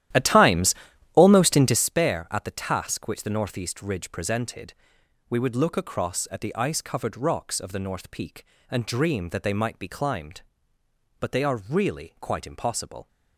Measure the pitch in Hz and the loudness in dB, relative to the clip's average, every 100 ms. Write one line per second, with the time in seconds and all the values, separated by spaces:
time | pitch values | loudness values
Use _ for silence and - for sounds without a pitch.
0 | _ - - 214 170 85 90 - - _ | _ 0 6 8 8 6 0 -2 -12 _
1 | _ - 185 202 165 147 131 120 - - | _ 8 10 10 8 4 4 4 0 0
2 | 160 85 82 104 - - - 127 - - | 0 0 -4 -6 -6 -12 -2 -2 -2 -8
3 | - - 107 107 101 - 87 - 101 92 | -6 -6 -4 -2 -2 -6 -8 -8 -6 -6
4 | - - 85 117 117 - - _ _ _ | -6 -8 -4 -2 -4 -10 -18 _ _ _
5 | _ _ _ 120 127 117 165 196 - - | _ _ _ -2 0 0 0 -2 -4 -4
6 | 87 - - 98 107 95 131 160 - 135 | -4 -4 -8 -8 -8 -4 -4 -4 -6 -6
7 | 117 101 147 110 - - 92 98 95 92 | -6 -4 -4 -4 -6 -8 -6 -6 -6 -8
8 | - - 85 - _ _ _ 123 110 120 | -10 -10 -10 -12 _ _ _ -6 -4 -2
9 | 165 123 87 101 107 101 113 - 92 - | 0 -2 -4 -4 -2 -2 -4 -6 -14 -6
10 | 143 107 76 - - _ _ _ _ _ | -4 -4 -10 -18 -20 _ _ _ _ _
11 | _ _ 117 127 143 120 95 170 185 76 | _ _ -4 -2 0 -2 -2 0 0 -4
12 | 82 _ - 92 - 73 - - - 58 | -14 _ -6 -6 -6 -6 -4 -4 -8 -14
13 | - _ _ | -18 _ _